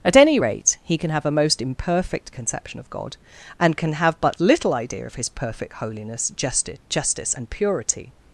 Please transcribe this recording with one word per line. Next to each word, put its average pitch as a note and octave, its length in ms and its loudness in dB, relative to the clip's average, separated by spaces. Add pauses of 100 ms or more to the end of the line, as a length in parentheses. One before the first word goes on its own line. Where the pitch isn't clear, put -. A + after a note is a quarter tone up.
At F3+ 120 2
any C#4+ 240 10
rate - 460 0
he E3 140 0
can D#3+ 120 -2
have D#3 160 -2
a D3 60 2
most D3+ 300 2
imperfect F3 680 -4
conception - 480 -8
of B2 100 -18
God, - 280 -10 (420)
and E3 160 4
can D#3 180 -2
have E3 280 0
but - 180 0
little G3+ 340 4
idea A#2 320 -6
of - 100 -12
His B2 140 -6
perfect - 440 -6
holiness, A2 640 -8
justice, - 420 -4 (120)
justice - 460 -2
and B2 140 -10
purity. - 640 -4 (180)